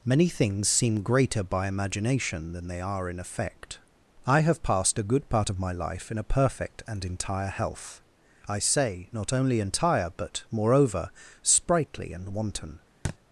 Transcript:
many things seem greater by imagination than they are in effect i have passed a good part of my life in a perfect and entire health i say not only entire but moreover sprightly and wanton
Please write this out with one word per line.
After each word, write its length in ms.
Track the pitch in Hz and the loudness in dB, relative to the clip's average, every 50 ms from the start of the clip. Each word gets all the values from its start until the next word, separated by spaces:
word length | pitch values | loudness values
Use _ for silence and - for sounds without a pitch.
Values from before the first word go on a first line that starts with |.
| _ | _
many 260 | 117 127 151 180 170 | 4 4 6 4 4
things 380 | - - 143 101 98 101 101 | 4 2 2 2 2 0 2
seem 360 | - - - 127 117 110 107 95 | 2 2 4 4 2 2 0 0
greater 400 | 113 120 135 131 - - 110 95 | 2 4 4 4 2 0 -4 -2
by 240 | 90 98 92 95 | -2 -2 -2 0
imagination 840 | 98 98 98 98 98 92 104 104 117 135 123 - - - 85 80 82 87 | -2 -2 -2 -4 -2 -2 -2 0 0 0 0 -2 -4 -6 -6 -8 -8 -8
than 140 | 87 87 | -8 -8
they 140 | 90 87 87 | -8 -8 -6
are 260 | 90 98 101 95 92 | -6 -4 -4 -4 -4
in 120 | 90 87 90 | -6 -6 -8
effect 640 | 90 - - - 104 85 - - - _ - - - _ _ _ _ _ _ - - | -10 -8 -6 -6 -6 -6 -6 -12 -16 _ -16 -16 -16 _ _ _ _ _ _ -6 2
i 140 | 127 135 156 | 4 4 6
have 240 | 156 165 160 - - | 6 4 2 2 2
passed 340 | - 107 92 92 - - | 0 2 2 2 0 0
a 80 | - 104 | 0 0
good 240 | 98 123 139 - - | 0 0 0 0 2
part 220 | - 110 104 - | 0 2 2 2
of 100 | 98 90 | 0 -2
my 140 | 95 90 90 | -4 -4 -4
life 360 | 87 82 80 82 82 - - | -4 -4 -6 -6 -8 -8 -6
in 80 | 113 | -6
a 120 | 107 110 - | -6 0 2
perfect 520 | - 135 139 123 - - 87 - _ - - | 4 4 4 2 2 -2 -8 -8 _ -14 -12
and 160 | - 110 95 92 | -10 -8 -6 -6
entire 460 | 90 90 - - - 98 95 98 98 | -6 -6 -6 -4 -4 -4 -2 -4 -4
health 520 | - - 104 80 80 - - - - - _ _ _ _ _ _ _ _ - | -2 -2 -4 -4 -4 -8 -14 -16 -18 -18 _ _ _ _ _ _ _ _ -6
i 120 | - 104 104 | -4 -4 -2
say 500 | - - - 151 139 113 92 90 92 - | 0 2 2 2 0 0 -2 -8 -12 -8
not 220 | - 110 98 - 131 | -6 -6 -2 0 0
only 260 | 127 135 131 123 113 | 2 2 2 2 2
entire 500 | 101 95 - - 165 175 156 120 90 85 | 0 0 0 0 2 2 2 2 0 -2
but 360 | - - 95 - - - - - | -4 -6 -8 -8 -8 -14 -10 -6
moreover 600 | 113 110 107 113 127 143 143 120 101 87 80 - - - - - - _ - | -2 0 4 4 6 6 4 4 2 -4 -6 -6 -12 -18 -20 -20 -20 _ 0
sprightly 720 | - - - - - 175 170 139 _ - 104 92 87 - | 2 2 2 4 2 2 2 2 _ -6 -10 -10 -8 -8
and 160 | 87 95 101 | -10 -8 -6
wanton 500 | 98 107 110 104 - - - 78 76 80 _ _ _ _ _ - - _ _ _ | -4 -2 -2 -2 -4 -6 -10 -10 -14 -16 _ _ _ _ _ -4 -4 _ _ _